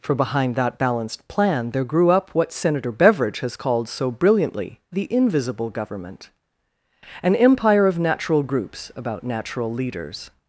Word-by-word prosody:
For 145 - -1
behind 135 -2 0
that 125 -2 -1
balanced 120 -4 -3
plan 170 - 0
there 135 +2 -1
grew 165 +7 +3
up 185 +2 +2
what 165 +1 0
Senator 145 -7 -2
Beveridge 180 - +4
has 125 -2 -5
called 120 -3 -2
so 130 +1 -3
brilliantly 190 - +1
the 195 +3 -5
"invisible 145 - 0
government," 100 -4 -10 0.9
an 180 +2 +3
empire 225 -5 +5
of 190 -3 +1
natural 160 -2 +1
groups 135 -2 -5
about 120 -4 -8
natural 115 -1 -5
leaders. 115 - -7
130 Hz, 150 wpm, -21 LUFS, 120-175 Hz, 0.9 s, empire